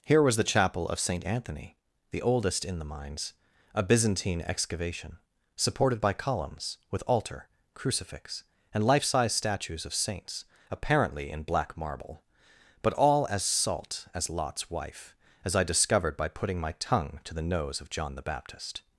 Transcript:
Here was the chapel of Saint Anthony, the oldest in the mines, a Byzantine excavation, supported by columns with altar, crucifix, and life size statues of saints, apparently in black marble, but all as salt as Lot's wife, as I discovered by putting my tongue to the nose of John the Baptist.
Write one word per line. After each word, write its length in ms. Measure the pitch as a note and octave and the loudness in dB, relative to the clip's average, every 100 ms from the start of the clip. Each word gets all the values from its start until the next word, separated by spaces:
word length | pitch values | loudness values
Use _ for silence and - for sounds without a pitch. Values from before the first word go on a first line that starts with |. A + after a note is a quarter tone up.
Here 200 | - D#3 | 6 6
was 120 | C#3+ | 8
the 80 | A2 | 4
chapel 460 | G#2 A2 F#2 F2+ E2 | 4 4 4 2 -2
of 100 | - | -2
Saint 260 | - F2+ F#2 | 0 -2 -2
Anthony, 500 | A#2+ - D2 - _ _ _ _ | -4 -4 -10 -12 _ _ _ _
the 140 | C3 | -2
oldest 420 | A#2+ B2 G2 - | 2 2 2 -2
in 140 | - F2 | -4 -6
the 60 | |
mines, 480 | D2+ D2 C#2+ C#2+ - _ _ _ _ | -6 -8 -10 -8 -10 _ _ _ _
a 80 | - | -4
Byzantine 580 | F#2+ A#2 A2 F#2+ G2+ E2+ | 4 4 6 2 -2 -2
excavation, 800 | E2+ F2 - E2 E2+ E2+ D#2 D#2+ _ _ _ | -2 -4 -4 -4 -4 -6 -12 -18 _ _ _
supported 460 | - - - C3 A2+ | -2 -2 2 2 4
by 100 | G#2 | 0
columns 680 | F#2+ - A#2 - - - - _ | 0 -2 -2 -4 -8 -10 -10 _
with 140 | G2 | -6
altar, 440 | - B2 - - - _ _ | 2 0 0 -14 -16 _ _
crucifix, 680 | - C#3 - - - - - _ _ _ | -4 -2 -2 -6 -14 -12 -14 _ _ _
and 100 | G#2+ | 0
life 200 | G#2+ C#3+ | 4 4
size 280 | - C3 A#2 | 4 2 2
statues 540 | - G#2+ G2 - D#2+ | 0 -2 -4 -4 -8
of 80 | E2+ | -6
saints, 520 | - - F2+ - - - _ _ | -2 -2 -4 -10 -12 -14 _ _
apparently 600 | - - D3 G2+ D2 C#2+ | -8 2 4 4 -2 -6
in 120 | D2+ | -6
black 340 | D#2+ E2 D2 - | 0 0 0 -6
marble, 460 | D#2 C2 - - _ _ _ - _ _ | -8 -8 -12 -16 _ _ _ -20 _ _
but 120 | A2 | 0
all 340 | - C#3+ D3 C3+ | 4 4 4 2
as 140 | G2+ | 0
salt 640 | - - - E2+ - - - | 0 0 0 -2 -6 -10 -8
as 160 | F2 - | -6 -4
Lot's 400 | E2+ C#2+ - - | -4 -4 -6 -6
wife, 440 | E2+ C#2+ - - _ _ _ | -6 -8 -12 -20 _ _ _
as 100 | G2 | 0
I 100 | F#2+ | 2
discovered 520 | E2+ E2+ - G#2+ E2 D2 | 2 2 4 4 2 0
by 120 | D#2+ | -4
putting 320 | - G2 F2+ | -2 -2 -2
my 120 | D#2 - | -4 -6
tongue 400 | - A#2 D2 - | 0 0 0 -10
to 100 | - | -8
the 80 | E2 | -4
nose 400 | D#2+ F2+ C#2+ C2+ | -2 0 -2 -6
of 80 | - | -8
John 240 | - D2+ | -6 -6
the 80 | C2+ | -6
Baptist. 580 | D2+ C2+ - - - - _ | -6 -8 -10 -14 -14 -14 _